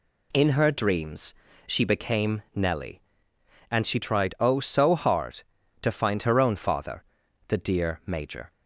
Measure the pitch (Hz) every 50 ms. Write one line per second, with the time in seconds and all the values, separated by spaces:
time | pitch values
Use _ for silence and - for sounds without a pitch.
0 | _ _ _ _ _ _ - 139 143 151 135 139 156 151 143 - 117 104 92 82
1 | 78 78 78 - - - - _ _ _ - - _ - - - 120 98 104 -
2 | - - 117 107 107 107 107 107 - _ _ 101 98 92 85 73 65 - - _
3 | _ _ _ _ _ _ _ _ _ _ _ - - _ 120 113 107 - - 117
4 | - - 117 101 98 95 - _ 117 123 131 139 135 - - - 139 156 180 156
5 | - 127 95 82 67 62 - - - _ _ _ _ _ _ _ - 120 - -
6 | 113 104 101 104 - 117 117 127 135 123 104 90 - - 80 71 - 69 57 -
7 | _ _ _ _ _ _ _ _ _ - 110 95 - - 92 87 85 82 80 -
8 | _ - 90 80 73 - - 60 55 - _ _ _